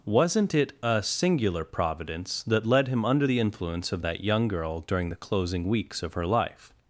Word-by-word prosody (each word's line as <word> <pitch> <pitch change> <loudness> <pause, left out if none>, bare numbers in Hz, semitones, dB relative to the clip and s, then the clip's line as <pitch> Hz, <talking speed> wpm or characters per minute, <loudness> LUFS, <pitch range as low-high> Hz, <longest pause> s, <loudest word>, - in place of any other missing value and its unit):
"Wasn't 170 - +3
it 145 -2 +2
a 115 -3 +2
singular 110 - +1
Providence 80 +3 -4
that 110 -1 +1
led 130 +4 +5
him 120 -4 0
under 140 +4 +3
the 125 -3 +2
influence 90 -6 -2
of 90 -3 -4
that 85 +2 -4
young 110 +2 +2
girl 80 -4 -4
during 90 0 -2
the 85 - -7
closing 90 -3 -2
weeks 110 -4 -2
of 85 -1 -6
her 85 -1 -3
life? 115 +5 -1
105 Hz, 190 wpm, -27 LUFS, 85-120 Hz, -, led